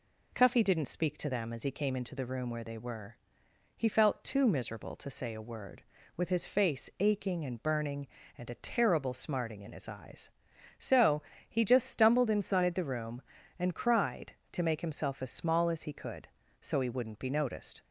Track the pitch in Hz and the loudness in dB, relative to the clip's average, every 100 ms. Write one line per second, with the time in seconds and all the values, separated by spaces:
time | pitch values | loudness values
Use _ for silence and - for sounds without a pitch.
0 | _ _ _ - 247 247 196 165 147 - | _ _ _ 4 4 6 4 2 0 0
1 | 156 - 143 123 113 117 139 - 143 127 | -2 -2 -4 -4 -4 -4 -6 -2 -2 -2
2 | 123 135 123 127 123 117 113 113 120 113 | -4 -6 -4 -4 -4 -6 -8 -8 -6 -8
3 | 101 - _ _ _ _ _ _ 226 - | -10 -16 _ _ _ _ _ _ 0 4
4 | 214 - - 269 262 151 120 113 110 - | 2 2 -4 2 2 2 -2 -6 -8 -8
5 | 143 - 120 110 110 113 101 107 _ - | -6 -4 -4 -6 -8 -8 -10 -12 _ -20
6 | - - 180 180 - - 190 135 - _ | -16 -6 -2 0 0 2 2 0 -6 _
7 | 208 208 190 175 143 117 156 156 151 143 | 0 2 -2 -4 -4 -4 -2 -2 -2 -4
8 | 139 - - - 127 120 - - 233 160 | -8 -14 -20 -12 -10 -6 -4 2 4 4
9 | 135 120 - 135 117 104 98 - - 101 | 0 -4 -2 -2 -2 -8 -10 -10 -8 -10
10 | 82 - - _ _ - - _ - 262 | -12 -10 -10 _ _ -20 -20 _ 2 4
11 | 185 147 - - _ - 220 247 - - | 6 2 -4 -20 _ -2 4 6 6 6
12 | 226 240 233 208 196 190 180 175 151 123 | 6 6 4 2 2 2 2 2 -2 -2
13 | 113 123 _ - - - 180 - 240 233 | -4 -8 _ -20 -20 -2 -2 0 2 2
14 | 135 127 - - _ - 165 156 160 - | 2 -4 -14 -16 _ -2 0 0 -2 0
15 | 143 - - - 165 170 170 165 - - | -2 -2 0 0 2 2 2 0 -6 -6
16 | 123 87 - _ _ _ - 143 127 123 | -8 -8 -14 _ _ _ -2 0 0 -2
17 | 110 104 127 147 139 82 - - _ | -4 -4 -2 0 -2 -4 -6 -8 _